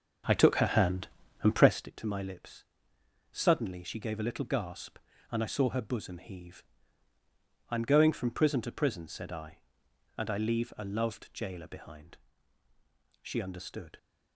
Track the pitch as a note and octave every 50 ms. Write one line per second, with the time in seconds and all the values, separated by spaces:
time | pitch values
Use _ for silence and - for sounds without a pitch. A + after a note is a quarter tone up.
0 | _ _ _ _ - - G#2+ - - - - - A#2 - - A2 F#2+ F2 F2+ F#2
1 | - - - - - _ _ _ - A2 - - D3 A#2+ - - - - _ -
2 | - G#2+ G#2 G2 G2 F#2+ F#2+ - - - - - _ _ _ _ _ _ _ _
3 | _ _ _ _ _ _ _ - - F3+ D#3+ - A#2 F#2+ F2+ F2+ F2+ - - A2
4 | - - G#2+ G2+ G#2+ A#2 - - C3 - C#3 A#2 F#2+ F2 F2 - - - _ -
5 | _ _ _ _ _ _ - A2 A2+ G2+ - - C3+ A#2+ G#2+ C3 A2 - B2+ A2
6 | - - F2+ F2 - - G2 F2+ F2+ F2 F2+ - _ _ _ _ _ _ _ _
7 | _ _ _ _ _ _ _ _ _ _ _ _ _ _ A#2 A#2 A#2 A#2 C#3+ D3+
8 | D#3 D#3 - - - A#2 - - D#3+ D3 - B2 - - - - D3+ C3 - F2+
9 | E2 D#2 - - F#2 D2+ F2 D#2+ D#2+ D#2 D2+ _ _ _ _ _ _ _ _ _
10 | _ _ _ - A2 A2+ G#2 G#2 A2 A2 A#2 A#2 A#2 - - - G#2 G2 G2+ A2
11 | A2+ A2+ - - - - _ - A#2 F#2+ F#2 F2 E2 E2+ - - - - D#2 D#2
12 | D#2 D#2+ - _ _ _ _ _ _ _ _ _ _ _ _ _ _ _ _ _
13 | _ _ _ _ _ - - A#2 G2 F#2 F2+ F2+ - - - G#2 E2+ D#2+ - -
14 | _ _ _ _ _ _ _